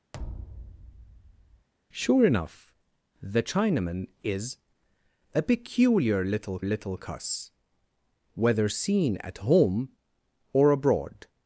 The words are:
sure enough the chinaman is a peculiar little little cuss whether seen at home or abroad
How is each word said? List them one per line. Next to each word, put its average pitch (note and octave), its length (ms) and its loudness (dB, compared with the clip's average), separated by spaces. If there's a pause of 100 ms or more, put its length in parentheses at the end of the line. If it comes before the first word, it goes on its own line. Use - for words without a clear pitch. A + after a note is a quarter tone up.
(1900)
sure B3 320 4
enough G2+ 460 -2 (500)
the G#2 220 -2
chinaman G#2 640 -2 (160)
is G#2+ 360 -6 (760)
a D#3 80 0
peculiar G#3 840 2
little G2 380 -4
little G2 360 -4
cuss - 560 -10 (800)
whether G#2+ 340 2
seen E3+ 520 0
at - 180 -12
home A#2+ 560 2 (580)
or C#3+ 200 4
abroad C3 560 -2 (180)